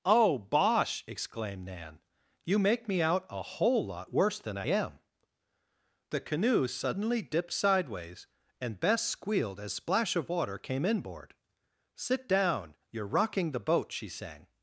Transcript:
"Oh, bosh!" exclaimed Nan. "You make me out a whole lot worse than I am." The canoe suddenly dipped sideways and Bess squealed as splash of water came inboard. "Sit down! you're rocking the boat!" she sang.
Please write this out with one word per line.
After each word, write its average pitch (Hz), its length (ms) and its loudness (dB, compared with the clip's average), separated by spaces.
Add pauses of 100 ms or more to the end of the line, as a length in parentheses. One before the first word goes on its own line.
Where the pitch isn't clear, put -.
"Oh, 196 320 6
bosh!" 156 680 2
exclaimed 101 580 -6
Nan. 85 360 -10 (420)
"You 196 160 2
make 208 280 2
me 190 140 0
out 165 280 2
a 98 120 -6
whole 208 440 0
lot 92 280 -8
worse 185 260 2
than 101 180 -6
I 98 100 -2
am." 123 340 -2 (1120)
The 139 100 -2
canoe 180 460 2
suddenly 202 560 -2
dipped 160 300 -2
sideways 123 760 0 (340)
and 113 200 -4
Bess 127 240 2
squealed 113 560 -2
as 104 120 -6
splash 202 440 -2
of 156 120 -2
water 123 300 -2
came 135 260 -2
inboard. 98 500 -4 (600)
"Sit 262 320 -4
down! 165 480 0 (160)
you're 107 160 -6
rocking 170 460 0
the 120 80 -2
boat!" 156 320 0
she - 160 -8
sang. 78 400 -12 (140)